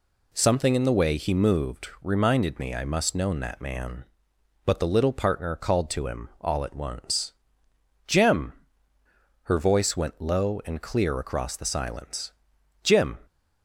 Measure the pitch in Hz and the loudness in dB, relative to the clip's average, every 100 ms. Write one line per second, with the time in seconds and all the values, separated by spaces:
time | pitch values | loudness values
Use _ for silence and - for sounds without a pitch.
0 | _ _ _ - 117 127 135 127 131 110 | _ _ _ 0 2 4 2 2 2 4
1 | 80 76 - 92 107 87 65 62 - - | 2 2 0 4 4 4 0 -6 -16 -12
2 | 90 98 107 131 87 67 65 62 69 80 | -2 2 4 2 0 -4 -6 -6 -2 -2
3 | - 90 95 80 62 - 67 64 62 62 | -2 -2 -2 -2 -4 -8 -8 -6 -6 -10
4 | - _ _ _ _ _ - 95 85 104 | -16 _ _ _ _ _ -2 0 2 2
5 | 135 127 101 - 87 80 - 90 78 - | 2 0 -2 0 -4 -6 0 0 0 -6
6 | 65 58 57 - - 73 67 67 69 60 | -6 -8 -12 -8 -4 -2 -4 -8 -8 -10
7 | - - - _ _ _ _ _ _ _ | -6 -6 -6 _ _ _ _ _ _ _
8 | - 175 226 104 64 - _ _ _ _ | 0 4 4 2 -2 -14 _ _ _ _
9 | _ _ _ _ - 87 92 101 101 - | _ _ _ _ 0 2 4 4 2 -2
10 | 76 - 80 90 101 104 - 80 - 120 | -4 -4 -2 0 0 -4 -6 -8 -2 0
11 | 87 65 - 71 65 - - 78 62 58 | 0 0 -4 -4 -4 -6 -6 -4 -4 -8
12 | - - - _ _ _ _ _ - 208 | -10 -12 -12 _ _ _ _ _ 4 4
13 | 78 58 - _ _ _ | 4 -6 -18 _ _ _